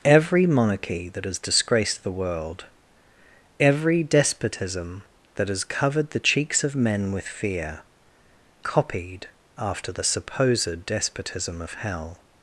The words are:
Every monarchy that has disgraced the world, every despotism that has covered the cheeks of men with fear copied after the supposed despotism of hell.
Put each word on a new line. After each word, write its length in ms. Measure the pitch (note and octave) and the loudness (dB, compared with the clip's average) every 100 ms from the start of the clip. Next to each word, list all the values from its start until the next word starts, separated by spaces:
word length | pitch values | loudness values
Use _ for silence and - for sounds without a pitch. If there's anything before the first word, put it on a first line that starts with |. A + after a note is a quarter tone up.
Every 440 | D3 D#3 D#3+ F3+ F3+ | 8 6 8 4 6
monarchy 640 | C#3 A2 G2 - F2 F2 | 6 4 2 -4 -6 -6
that 120 | - | -8
has 120 | F#2+ F2+ | -8 -6
disgraced 640 | - - - A#2 G2+ - | 0 0 4 2 2 -4
the 80 | G2+ | -6
world, 540 | F#2 F#2 E2+ D#2 F2+ - _ _ _ _ _ - - _ _ | -4 -4 -4 -6 -10 -16 _ _ _ _ _ -20 -20 _ _
every 420 | C#3+ C#3+ D#3+ E3+ | 4 4 2 2
despotism 1000 | D#3 D3 C#3 - A2+ - F#2 F2+ E2+ F#2 - _ _ | 4 4 4 -2 -6 -4 -6 -6 -8 -12 -16 _ _
that 120 | - G2+ | -6 -4
has 160 | F#2+ | -2
covered 460 | - - C#3 D3+ D3+ | -4 -2 0 0 -2
the 100 | A#2 | -2
cheeks 440 | - C#3+ D3+ - | 0 0 0 -2
of 120 | D3 | 0
men 360 | C#3 A#2 G#2 G2 | 2 2 2 -2
with 140 | F#2+ | -4
fear 560 | - - G#2 F#2 D#2 D#2 - _ _ _ _ _ _ _ | -8 -6 -4 -2 -6 -10 -16 _ _ _ _ _ _ _
copied 680 | - D3+ C#3+ G2 F2 F#2 - _ _ - | 0 0 0 -6 -8 -14 -16 _ _ -6
after 360 | G#2 F#2 - | -6 -4 -6
the 100 | F#2 | -4
supposed 840 | - G#2 - - C3 A#2+ - E2+ - | -2 -4 -6 0 2 2 -2 -6 -4
despotism 760 | A2 - - - F#2+ F2+ E2+ | -4 -4 -6 -10 -8 -8 -8
of 120 | E2 | -10
hell. 500 | - - F2 D#2+ F2 _ _ | -8 -8 -6 -10 -14 _ _